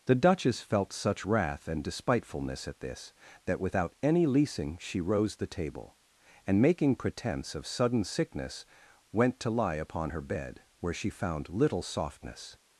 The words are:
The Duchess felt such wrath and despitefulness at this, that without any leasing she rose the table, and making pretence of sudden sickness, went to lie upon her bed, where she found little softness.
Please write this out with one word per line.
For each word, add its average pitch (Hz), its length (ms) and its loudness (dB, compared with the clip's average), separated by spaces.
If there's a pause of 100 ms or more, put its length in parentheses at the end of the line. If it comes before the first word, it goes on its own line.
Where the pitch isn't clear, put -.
The 127 100 6
Duchess 143 460 4
felt 101 320 0
such - 340 -2
wrath 92 420 0
and 78 160 -2
despitefulness 73 800 -2
at - 140 -10
this, - 320 -10 (340)
that 90 140 0
without 90 420 0
any 165 240 4
leasing 123 520 2
she - 220 -4
rose 101 360 0
the 98 100 -4
table, 64 500 -8 (500)
and 98 160 6
making 143 340 4
pretence 90 580 -4
of 73 120 -8
sudden 120 380 0
sickness, - 600 -6 (460)
went 120 300 2
to 117 100 -2
lie 110 240 0
upon 80 380 -4
her 80 100 -6
bed, 69 420 -6 (180)
where 85 140 -2
she - 160 -4
found 80 380 -4
little 98 340 0
softness. - 760 -8 (220)